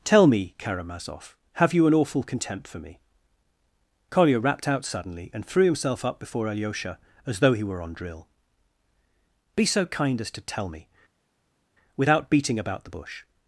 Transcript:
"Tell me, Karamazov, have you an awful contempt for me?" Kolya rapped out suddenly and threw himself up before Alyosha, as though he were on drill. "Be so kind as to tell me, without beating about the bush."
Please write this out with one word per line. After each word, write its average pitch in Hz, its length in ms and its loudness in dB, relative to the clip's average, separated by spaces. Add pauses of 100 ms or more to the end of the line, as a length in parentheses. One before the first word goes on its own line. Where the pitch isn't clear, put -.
"Tell 208 240 8
me, 101 300 2
Karamazov, 87 760 -10 (180)
have 170 200 2
you 165 140 6
an 156 60 6
awful 147 300 2
contempt - 440 -8
for - 120 -14
me?" 78 200 -16 (1080)
Kolya 151 300 4
rapped 135 280 -2
out 135 160 -2
suddenly 87 500 -10
and 107 120 -10
threw 185 200 2
himself 143 380 -2
up 123 160 -6
before 110 280 -6
Alyosha, 104 500 -6 (280)
as 110 140 -6
though 131 140 6
he 104 100 -2
were 95 180 -6
on 85 120 -10
drill. 82 340 -12 (1300)
"Be 220 100 2
so 196 200 0
kind 135 340 -2
as 110 120 -8
to - 100 -14
tell - 280 -8
me, 80 180 -14 (1080)
without 147 320 2
beating 139 300 2
about 95 260 -8
the - 60 -18
bush." - 360 -14 (240)